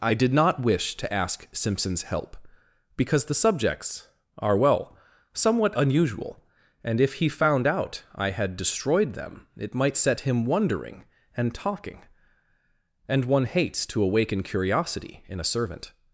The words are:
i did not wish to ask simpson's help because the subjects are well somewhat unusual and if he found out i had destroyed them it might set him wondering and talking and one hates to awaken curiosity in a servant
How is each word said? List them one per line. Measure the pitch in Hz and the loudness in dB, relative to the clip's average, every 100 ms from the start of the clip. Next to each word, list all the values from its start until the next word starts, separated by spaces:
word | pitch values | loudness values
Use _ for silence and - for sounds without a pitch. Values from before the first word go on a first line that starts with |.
i | 113 | 0
did | 113 127 | 2 4
not | 143 170 - | 4 4 2
wish | 120 92 - - | 2 2 0 -6
to | - | -4
ask | 101 90 - - | -2 -2 -4 -6
simpson's | - 113 95 95 87 | -4 -2 -2 -2 -4
help | - 82 - - - - _ _ _ - | -2 -6 -6 -16 -20 -20 _ _ _ -4
because | 120 151 | 2 2
the | - | 2
subjects | 147 226 175 104 73 - - - _ _ - | 2 2 2 0 -2 -8 -10 -14 _ _ -4
are | 107 101 | 2 4
well | 139 101 - - _ _ _ | 6 4 0 -16 _ _ _
somewhat | - 226 233 208 - | 0 2 4 2 2
unusual | 143 139 160 101 - - _ _ _ _ | 2 4 2 -2 -10 -12 _ _ _ _
and | 117 113 | -2 2
if | 135 | 2
he | - 160 | 2 -2
found | - 156 139 127 | 2 2 4 2
out | 180 107 - - | 0 -4 -8 -14
i | - 98 | -4 -2
had | 95 98 90 | 0 -4 -2
destroyed | 90 - 131 175 175 | -4 -2 0 2 0
them | 90 76 - - - | -4 -12 -14 -20 -10
it | 107 | -6
might | 123 139 139 | 0 0 2
set | 143 120 | 0 0
him | 139 120 117 | 0 0 0
wondering | 175 202 90 58 - - _ _ - | 0 0 -2 -6 -16 -20 _ _ -4
and | 120 | -4
talking | - 196 202 - - - _ _ _ _ _ _ _ _ _ - | -2 -6 -6 -12 -16 -20 _ _ _ _ _ _ _ _ _ -2
and | 135 123 | 0 2
one | 139 123 | 2 2
hates | 180 127 - - | 0 -2 -4 -4
to | 110 | 0
awaken | 95 110 110 98 | 2 2 2 -2
curiosity | 92 98 95 117 170 - - - - | -2 -2 0 0 -2 -8 -10 -18 -12
in | 92 | -6
a | |
servant | - 117 110 78 - _ _ | -4 -2 -4 -8 -16 _ _